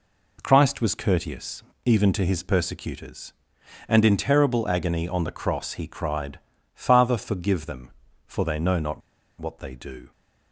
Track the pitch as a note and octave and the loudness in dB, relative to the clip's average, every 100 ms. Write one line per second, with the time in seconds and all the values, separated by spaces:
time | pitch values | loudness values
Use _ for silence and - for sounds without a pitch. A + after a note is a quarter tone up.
0 | _ _ _ - - C3+ C#3 - A2+ - | _ _ _ -16 4 4 4 2 -2 0
1 | - F2+ - C2+ - - _ _ - A2 | 0 0 0 -10 -12 -16 _ _ 2 4
2 | G2+ F#2 F2+ F2+ - F#2+ - - - C#2 | 4 4 0 0 0 0 0 -8 -8 -10
3 | C2+ - - _ _ _ _ - - A2+ | -12 -16 -20 _ _ _ _ -20 2 4
4 | G#2+ G2+ - D3 C#3 A#2 G2 F2+ E2+ E2+ | 6 2 2 4 4 0 0 -2 0 -2
5 | E2+ F2+ D#2+ - - D2+ - - D#2+ - | -2 -2 -4 -4 -4 -4 -6 -10 -10 -6
6 | D#2+ D2+ C#2+ C2+ _ _ _ _ - B2 | -4 -4 -6 -12 _ _ _ _ 2 4
7 | A#2+ A#2 - F#2+ F#2 F#2 D2 C2+ B1 - | 4 -2 -4 -4 -2 -2 -4 -12 -14 -20
8 | _ _ _ - D#2+ D#2 E2+ F2+ D2+ D#2 | _ _ _ -4 -2 0 0 0 -2 -6
9 | _ _ _ - D#2 - C#2+ B1+ C#2 B1+ | _ _ _ -10 -10 -10 -14 -12 -14 -14
10 | B1 _ _ _ _ | -18 _ _ _ _